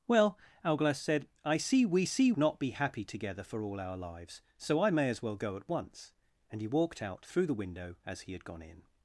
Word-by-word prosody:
"Well," 210 Hz, -3 st, +6 dB, 0.3 s
Owlglass 150 Hz, -3 st, +2 dB
said, 150 Hz, -2 st, 0 dB, 0.2 s
"I 150 Hz, +1 st, +3 dB
see 250 Hz, -, +5 dB
we 185 Hz, -3 st, +3 dB
see 255 Hz, +7 st, +5 dB
not 155 Hz, +1 st, +3 dB
be 135 Hz, -3 st, -1 dB
happy 125 Hz, -5 st, -2 dB
together 100 Hz, 0 st, -7 dB
for 110 Hz, +4 st, -7 dB
all 100 Hz, -2 st, -6 dB
our 95 Hz, -1 st, -7 dB
lives, 85 Hz, -1 st, -12 dB, 0.2 s
so 155 Hz, 0 st, +1 dB
I 215 Hz, -, +5 dB
may 150 Hz, -5 st, +3 dB
as 115 Hz, -, -3 dB
well 110 Hz, -3 st, -4 dB
go 100 Hz, -1 st, -5 dB
at 100 Hz, -, -15 dB
once;" -, -, -6 dB, 0.4 s
and 110 Hz, -, -9 dB
he 110 Hz, -, -4 dB
walked 160 Hz, +5 st, 0 dB
out 100 Hz, -4 st, -8 dB
through 180 Hz, +1 st, +1 dB
the 145 Hz, -, +1 dB
window 90 Hz, -5 st, -8 dB
as -, -, -8 dB
he 95 Hz, -, -11 dB
had 90 Hz, -, -12 dB
gone 85 Hz, -1 st, -12 dB
in. 80 Hz, 0 st, -19 dB
120 Hz, 230 wpm, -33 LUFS, 95-155 Hz, 0.4 s, Well